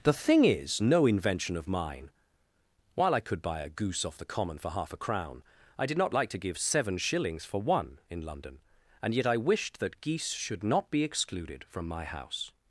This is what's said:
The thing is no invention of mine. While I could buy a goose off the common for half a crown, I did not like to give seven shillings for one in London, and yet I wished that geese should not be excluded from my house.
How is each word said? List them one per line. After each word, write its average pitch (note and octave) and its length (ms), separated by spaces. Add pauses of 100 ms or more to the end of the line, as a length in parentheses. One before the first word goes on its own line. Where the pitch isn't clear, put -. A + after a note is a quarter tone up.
The D3 100
thing D4+ 320
is D#2+ 360
no D3 240
invention F#2+ 500
of D#2+ 120
mine. D#2 420 (880)
While - 180
I B2 60
could G2 200
buy D#2+ 220
a D2 80
goose F#2 340
off E2 140
the E2 80
common F2 320
for E2+ 140
half E2+ 200
a D#2 60
crown, D#2+ 460 (340)
I - 80
did D3 100
not F#3 160
like C3 200
to G2+ 80
give F2+ 180
seven G#2 400
shillings F2 480
for G2 160
one A2 380 (100)
in E2+ 160
London, C#2 360 (420)
and A2+ 100
yet B2 140
I A#2 100
wished D#3 420
that - 220
geese D#3 300
should - 320
not A2+ 260
be D3+ 140
excluded F2+ 680
from E2+ 180
my E2 160
house. - 480 (180)